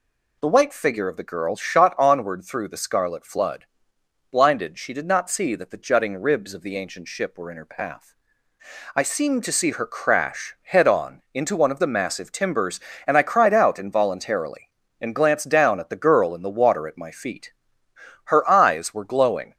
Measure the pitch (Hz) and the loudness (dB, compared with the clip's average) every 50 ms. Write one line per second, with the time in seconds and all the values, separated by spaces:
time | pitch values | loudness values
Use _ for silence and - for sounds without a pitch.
0 | _ _ _ _ _ _ _ _ - 151 185 - 190 185 - - - 147 120 107 | _ _ _ _ _ _ _ _ -2 4 4 4 4 4 -4 -2 -2 -2 -2 0
1 | 98 92 82 92 87 - 87 85 82 85 107 - - - - 170 175 180 - - | -4 -4 -6 -8 -12 -8 -6 -4 -2 -2 -4 -4 -8 0 4 4 4 4 4 2
2 | 139 139 143 139 107 101 92 92 90 - - 123 104 90 - - - - - 101 | 4 4 4 2 0 -6 -8 -8 -10 -8 -8 -6 -6 -6 -8 -12 -8 -2 -2 -2
3 | 92 87 85 80 _ - - - 98 85 64 - _ _ _ _ _ _ _ _ | -2 -2 -6 -10 _ -8 -2 -2 -2 -2 -4 -10 _ _ _ _ _ _ _ _
4 | _ _ _ _ _ _ - 123 135 147 147 113 92 78 82 - - - 123 139 | _ _ _ _ _ _ 2 4 4 4 4 0 -4 -8 -10 -14 -14 -10 -10 -10
5 | 151 175 190 180 180 - - - 196 139 107 90 90 _ - 104 _ - 127 113 | -4 -2 -2 -2 -2 -4 -6 -4 -2 -4 -4 -6 -8 _ -16 -18 _ 0 0 0
6 | 110 104 98 92 101 143 151 117 98 98 95 90 87 101 98 98 95 - - 95 | 0 -2 -6 -4 0 0 0 0 -2 -12 -16 -12 -10 -8 -8 -8 -8 -10 -14 -18
7 | 82 - - - 113 - _ - 85 87 85 82 80 _ - - 107 87 69 62 | -16 -16 -8 -8 -8 -8 _ -14 -14 -12 -14 -14 -18 _ -10 -10 -10 -10 -10 -16
8 | _ _ _ _ _ _ _ _ _ _ _ _ _ - - - - - - - | _ _ _ _ _ _ _ _ _ _ _ _ _ -20 -20 -20 -20 -4 -2 -2
9 | 139 - - - 294 294 269 247 - - - - - 156 - - 123 - - - | -2 -2 -2 -2 -2 0 0 -2 -2 -2 -2 0 -2 -2 -2 -4 -8 -8 -8 -4
10 | - - 113 90 76 67 - - - - - _ _ - - 185 156 127 101 82 | 2 2 2 2 2 -2 -8 -12 -14 -14 -18 _ _ 2 4 4 6 6 4 2
11 | 73 65 67 - _ _ _ 127 156 - 208 170 - 131 139 139 175 151 117 101 | 0 -6 -14 -20 _ _ _ -6 -4 -4 0 2 2 2 2 -2 -2 0 0 -2
12 | 95 85 - - 90 - - - 196 190 151 117 95 90 - - - - - - | -2 -2 -4 -8 -10 -12 -6 -4 -4 -2 0 -2 -2 -4 -6 -10 -16 -18 -20 -8
13 | - - 143 151 143 - - 233 226 202 202 220 165 107 85 - 98 101 95 107 | -4 2 2 2 2 2 2 4 4 4 4 4 4 2 2 -2 -10 -2 0 0
14 | 104 101 92 92 - - 110 92 80 71 58 - - _ _ _ _ _ _ _ | 0 0 -2 -6 -6 -4 -4 -4 -4 -6 -10 -16 -20 _ _ _ _ _ _ _
15 | 117 117 110 135 156 151 151 147 - 135 156 156 151 123 104 85 82 _ - 95 | -10 -6 -2 0 2 2 2 0 -2 2 4 4 4 4 2 -2 -6 _ -10 -2
16 | - 156 160 120 95 85 87 85 90 101 101 113 120 120 101 80 78 78 76 85 | 2 4 4 4 4 2 -2 -6 -8 -8 0 4 4 4 4 2 -4 -10 -10 -12
17 | 82 80 - - - 131 95 - - - _ _ _ _ _ _ _ _ _ _ | -14 -14 -14 -10 -10 -10 -10 -10 -18 -20 _ _ _ _ _ _ _ _ _ _
18 | - - - _ _ - 160 151 - - 190 196 160 104 80 80 85 - - 107 | -20 -20 -20 _ _ 2 2 2 4 4 6 6 6 4 2 -2 -8 -8 -10 -10
19 | 101 98 123 135 131 123 101 76 60 57 64 | -8 -4 2 2 2 2 2 -2 -6 -10 _